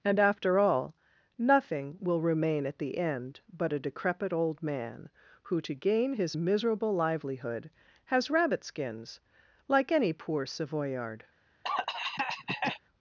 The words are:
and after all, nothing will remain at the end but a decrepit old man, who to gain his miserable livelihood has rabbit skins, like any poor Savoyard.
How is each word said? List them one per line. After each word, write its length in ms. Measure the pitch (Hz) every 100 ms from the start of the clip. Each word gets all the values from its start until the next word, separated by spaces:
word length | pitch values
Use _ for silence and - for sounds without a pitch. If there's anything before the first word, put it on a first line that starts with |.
and 160 | 202 196
after 380 | 202 202 190 185
all, 380 | 202 131 147 - _ _ _ -
nothing 600 | 240 277 - 151 139 175
will 220 | 180 170
remain 440 | 165 160 160 151
at 140 | 139 -
the 180 | 143 -
end 420 | 170 131 127 - -
but 180 | 160 165
a 60 | 147
decrepit 540 | 143 - 185 180 196
old 280 | 165 165 156
man, 460 | 156 139 117 117 - _ - -
who 180 | - 170
to 140 | 156
gain 400 | 135 190 220 262
his 240 | 247 170
miserable 580 | 156 170 208 233 214 220
livelihood 800 | 185 160 160 139 131 120 117 - _ _ _
has 260 | - 254 247
rabbit 320 | 320 339 185
skins, 580 | - - 131 110 113 - _ _ _ _ -
like 220 | 269 269
any 220 | 320 202
poor 320 | 156 - 147
Savoyard. 800 | 131 - 156 156 143 131 113 110 - _ _ _ - - - - - - - - - - - - _ _